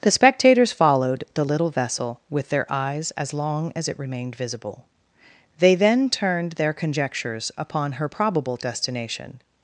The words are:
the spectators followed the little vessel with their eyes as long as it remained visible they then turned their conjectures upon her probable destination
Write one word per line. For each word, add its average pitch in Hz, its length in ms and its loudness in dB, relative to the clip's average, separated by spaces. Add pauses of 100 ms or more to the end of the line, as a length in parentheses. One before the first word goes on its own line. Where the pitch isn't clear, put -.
the - 100 4
spectators 254 600 6
followed 131 540 2 (100)
the 151 100 0
little 151 260 0
vessel 123 600 -4
with 147 180 -4
their 143 240 0
eyes 139 460 -4
as 143 160 -6
long 151 420 -4
as 160 120 -6
it - 100 -6
remained 127 380 -8
visible 117 500 -10 (720)
they 185 160 6
then 233 360 4
turned 175 440 -2
their 156 180 0
conjectures 135 840 -4
upon 147 360 -4
her 147 140 -4
probable 147 520 -2
destination 123 800 -6 (240)